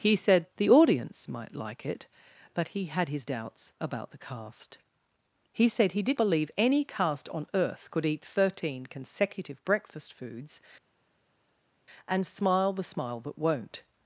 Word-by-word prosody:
He 210 0 +6
said 185 -3 +5
the 205 - +2
audience 315 +5 +6
might - - -9
like - - -9
it, - - -6 0.5
but 170 -2 -1
he 200 -1 -4
had 175 +1 -1
his 145 -1 -5
doubts 120 -4 -7
about - - -6
the - - -17
cast. 110 -3 -13 0.7
He 230 - +4
said 225 -5 +3
he 205 +2 -1
did 270 +1 0
believe 165 -9 +2
any 270 +7 +4
cast 170 - -2
on 155 -2 -6
earth 185 -2 -1
could 160 -1 -1
eat 155 -1 -1
thirteen 165 -10 -1
consecutive 145 +2 -5
breakfast 195 -7 -1
foods, 125 +4 -10 1.5
and 190 0 0
smile 190 0 +2
the 190 -1 -5
smile 120 -6 -5
that 145 +6 -11
won't. 155 -6 -2
175 Hz, 155 wpm, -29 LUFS, 145-200 Hz, 1.5 s, He